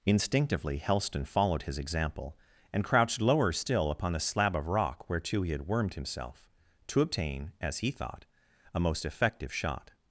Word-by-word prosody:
Instinctively 105 - +3
Helston 100 -4 0
followed 95 0 +2
his 70 - -6
example, 75 +1 -3 0.4
and 100 - +1
crouched 115 +2 +4
lower 130 - +5
still 75 -1 +1
upon 85 +4 -2
the 80 - -2
slab 100 +3 +2
of 75 0 -2
rock 105 +5 -1
whereto 85 +4 -1
he 85 - -2
had 70 0 -5
wormed 105 -2 0
himself, - - -8 0.4
to 140 - +4
obtain, 75 - -2
as - - -2
he - - 0
thought, - - -9 0.5
a - - -1
most 80 -2 +1
effective - - 0
shot. - - -4
85 Hz, 165 wpm, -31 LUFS, 75-105 Hz, 0.5 s, lower